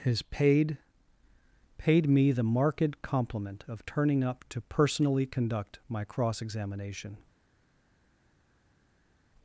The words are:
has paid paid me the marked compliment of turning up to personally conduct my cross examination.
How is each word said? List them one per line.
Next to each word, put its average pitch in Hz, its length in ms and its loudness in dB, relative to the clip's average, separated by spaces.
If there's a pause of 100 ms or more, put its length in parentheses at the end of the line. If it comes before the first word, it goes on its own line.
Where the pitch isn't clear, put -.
has 120 200 0
paid 147 540 2 (1000)
paid 156 320 4
me 139 220 6
the 120 120 0
marked 143 580 0
compliment 101 680 -4
of 113 180 -12
turning 147 380 0
up 127 260 -6
to - 120 -8
personally 139 640 0
conduct 117 540 -4 (100)
my 110 140 -6
cross 113 380 -4
examination. 101 800 -10 (2250)